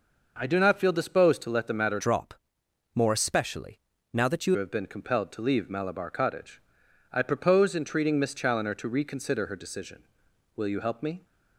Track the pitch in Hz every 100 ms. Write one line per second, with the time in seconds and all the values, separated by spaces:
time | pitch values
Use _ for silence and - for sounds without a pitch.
0 | _ _ _ - 127 175 196 196 190 170
1 | - 190 175 143 - 117 110 110 107 104
2 | 117 107 - - _ _ _ _ _ 120
3 | 113 107 - 170 - - 50 - _ _
4 | _ 117 127 165 - 143 95 110 95 104
5 | - 120 95 - 120 131 95 98 95 87
6 | 87 - 131 - - - _ _ _ _
7 | _ 127 - 143 175 190 196 170 139 160
8 | 151 147 139 - 131 113 107 101 120 127
9 | 147 139 - 123 92 95 85 101 87 -
10 | _ _ _ _ _ - 104 101 117 113
11 | 151 180 _ _ _